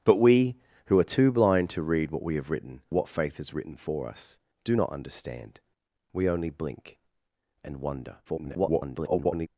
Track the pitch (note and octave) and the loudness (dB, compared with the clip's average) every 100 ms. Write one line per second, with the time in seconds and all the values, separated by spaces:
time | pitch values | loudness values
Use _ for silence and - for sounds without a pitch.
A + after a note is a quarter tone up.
0 | - G2+ A#2+ B2 B2+ B2 _ _ - F#2+ | 6 6 8 6 4 -4 _ _ 2 4
1 | F2 - C3+ A#2+ G#2 F#2 F2+ - D#2 D#2+ | 4 4 4 6 4 4 0 -4 0 0
2 | D2+ D#2 E2 D#2 C#2 D#2 B1 B1+ _ F2+ | 0 -4 -4 -4 -4 -6 -6 -18 _ -4
3 | - - D2+ - D2 D2+ D#2 C#2 - D#2 | -2 -4 -4 -6 -10 -10 -10 -12 -8 -6
4 | A#1+ G#1+ - - _ _ - A#2 F#2 C#2+ | -8 -12 -18 -20 _ _ -2 0 0 -4
5 | C2+ - - A#1+ A1 - _ _ _ _ | -10 -10 -10 -12 -16 -20 _ _ _ _
6 | _ F#2 F#2 E2+ E2 C#2+ D#2 A1+ - _ | _ -2 0 0 -4 -6 -8 -8 -18 _
7 | _ _ _ _ _ _ D2+ C#2 C#2+ C#2 | _ _ _ _ _ _ -14 -8 -8 -8
8 | A#1+ - _ D#2+ C#2+ D#2 F#2+ D#2+ C#2 C2 | -12 -18 _ -8 -6 -2 0 0 -2 -8
9 | D#2 F2+ D2+ E2 E2 | -2 0 0 -2 -6